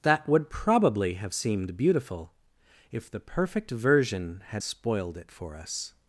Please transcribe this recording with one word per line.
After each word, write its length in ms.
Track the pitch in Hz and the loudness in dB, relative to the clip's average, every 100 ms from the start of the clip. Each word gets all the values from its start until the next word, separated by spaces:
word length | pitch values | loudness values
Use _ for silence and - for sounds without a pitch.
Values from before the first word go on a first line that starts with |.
That 240 | 156 151 - | 4 2 4
would 220 | 156 151 | 2 2
probably 640 | - 208 233 196 104 92 | -4 2 4 4 2 -2
have 200 | 92 101 | -4 -8
seemed 420 | - 117 104 92 | -4 -2 -2 -2
beautiful 560 | 90 156 165 - 90 80 _ _ _ _ _ _ | 0 2 2 -2 -12 -12 _ _ _ _ _ _
if 220 | 117 - | -10 -8
the 80 | 104 | -14
perfect 520 | - - 180 220 214 | -6 -2 -2 -2 -4
version 680 | 117 123 147 123 98 85 90 - | 0 6 6 4 -4 -6 -10 -8
had 160 | 107 | -8
spoiled 540 | - - 117 107 90 85 | -8 -6 -4 -2 -4 -8
it 140 | - | -16
for 260 | - 85 78 | -14 -14 -12
us. 380 | 78 - - _ | -12 -10 -12 _